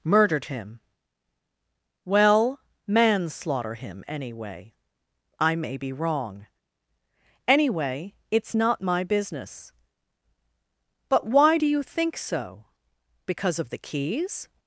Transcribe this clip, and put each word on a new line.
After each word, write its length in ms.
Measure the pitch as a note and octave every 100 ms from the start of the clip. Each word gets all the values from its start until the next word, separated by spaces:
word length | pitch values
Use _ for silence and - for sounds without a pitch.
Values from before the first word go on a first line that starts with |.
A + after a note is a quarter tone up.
"Murdered 420 | D#3 G#3+ G#3 D3+
him?" 340 | - C3 G2+ A2+ _ _ _ _ _ _ _ _ _ _ _ _
"Well, 540 | F3+ G3+ G#3 G#3+ A#3+ C#4 _ _ -
manslaughter 880 | G#3+ A3+ G3+ E3+ - E3 C3+ A2+
him, 280 | A2+ B2 F#2 -
anyway. 680 | D3 B2+ A2+ G#2+ F2 G#2 _ _ _ _ _ _ _
I 160 | D#3+
may 220 | E3 C3 C3
be 160 | C3+
wrong. 540 | C3+ E3 D3+ A2+ G2+ G#2 _ _ _ _ _ _ _ _ _ -
Anyway, 680 | C#4+ D4 F3 C#3 C3 F#3+ _ _
it's 260 | A3+ -
not 280 | A3 A3+ -
my 220 | F#3 F3
business." 720 | F#3 G#3 G3+ D3 G2+ - - _ _ _ _ _ _ _ _ _ _ _ _ _ _
"But 180 | C4 A3
why 300 | C4 D4+ E4
do 100 | D4
you 160 | D4
think 340 | C#4 - E4 -
so? 500 | - D3+ G2+ G2 - _ _ _ _ _ -
Because 320 | F3 G3 E3
of 120 | B2+
the 80 | -
keys?" 720 | - D3 C#3 A#3+ F#4 - - _